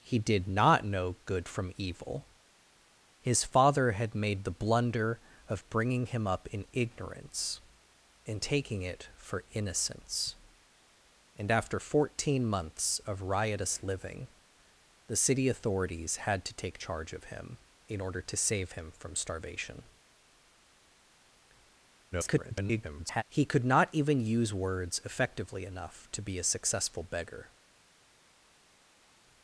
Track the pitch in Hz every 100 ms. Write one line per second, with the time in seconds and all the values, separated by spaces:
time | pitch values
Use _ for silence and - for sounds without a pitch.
0 | - 120 107 104 92 95 131 165 101 98
1 | 92 90 - 95 85 - 92 - 95 85
2 | - 139 - - _ _ _ _ _ _
3 | _ _ 127 113 - 131 139 143 127 101
4 | 113 104 107 98 98 87 104 117 120 113
5 | 110 117 - - - 104 - 110 123 123
6 | 123 120 104 92 - 104 - 127 117 -
7 | 92 - - - - - - - _ _
8 | _ _ - 104 - 143 - 101 90 87
9 | - - - 95 - 110 101 - - -
10 | - - - - - - _ _ - _
11 | - - - - 101 113 - 104 - 147
12 | 147 - 156 135 117 98 80 - - -
13 | - 98 95 98 110 104 98 - 95 95
14 | 90 90 - - _ _ - - - -
15 | - 113 - 131 131 117 117 95 92 82
16 | 80 - - 98 - - 92 - - 80
17 | 80 - - - 87 123 - _ - 104
18 | 95 92 - - - 104 92 - 80 -
19 | 85 85 - 82 85 82 - - - -
20 | - _ _ _ _ _ _ _ _ _
21 | _ _ _ _ _ - - _ _ _
22 | _ 90 - 151 - - 101 110 80 76
23 | 85 117 - - 135 143 123 135 185 160
24 | 143 143 110 117 113 98 95 92 90 -
25 | - - 127 - 98 101 92 92 85 -
26 | - - 101 92 87 - - 101 - -
27 | 85 85 85 - - - _ _ _ _
28 | _ _ _ _ _ _ _ _ _ _
29 | _ _ - _